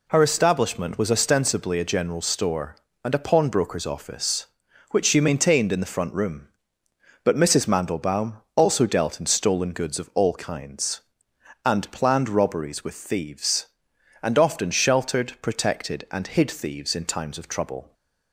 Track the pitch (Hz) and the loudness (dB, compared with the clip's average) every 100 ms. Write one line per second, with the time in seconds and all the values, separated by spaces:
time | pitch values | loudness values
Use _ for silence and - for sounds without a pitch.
0 | _ 160 151 - 170 156 110 - 85 - | _ 4 4 4 2 2 -2 -2 -6 -2
1 | 107 113 - 139 131 101 92 87 87 95 | 0 2 4 2 2 -2 -2 -2 0 -2
2 | 87 85 - - 95 80 73 - _ _ | -2 -4 -4 -2 -2 -2 -6 -12 _ _
3 | 123 139 - 165 147 101 82 85 80 73 | -4 -4 2 2 4 0 0 -4 -6 -8
4 | - - - - - _ _ _ _ - | -10 -8 -4 -4 -8 _ _ _ _ 0
5 | - 151 151 143 180 151 101 92 92 - | 4 4 4 2 4 4 4 0 -2 -4
6 | 87 92 101 73 71 _ _ _ _ _ | -2 -2 -2 -4 -14 _ _ _ _ _
7 | _ _ - 123 175 143 113 95 87 82 | _ _ 0 4 4 4 4 0 0 -2
8 | 92 98 113 107 _ - 160 - 117 95 | 0 -2 -2 -8 _ 2 2 4 2 4
9 | 78 - 82 - 107 92 90 82 82 - | 0 -2 -2 0 2 0 -2 -4 -6 -6
10 | 82 - 95 82 - 80 71 69 - - | -4 2 2 2 -10 -10 -12 -8 -8 -8
11 | _ _ _ _ _ - 131 104 - - | _ _ _ _ _ -4 0 0 -2 -2
12 | 127 135 123 104 98 87 73 73 - - | 0 2 2 2 2 0 -8 -8 -12 -12
13 | - 107 76 69 - - - _ _ _ | -6 -6 -6 -6 -4 -4 -6 _ _ _
14 | _ _ 113 117 160 - 87 - - 131 | _ _ 0 2 2 0 -2 0 2 2
15 | 127 127 123 - - - 107 - - 76 | 2 -4 -4 -6 -6 -2 -2 -2 -6 -10
16 | - 95 92 - 147 - 78 71 71 87 | -8 -8 -2 0 0 -2 -8 -6 -6 -4
17 | 85 - 78 76 - - 78 65 67 _ | -4 -6 -8 -10 -8 -6 -6 -8 -14 _
18 | _ _ _ | _ _ _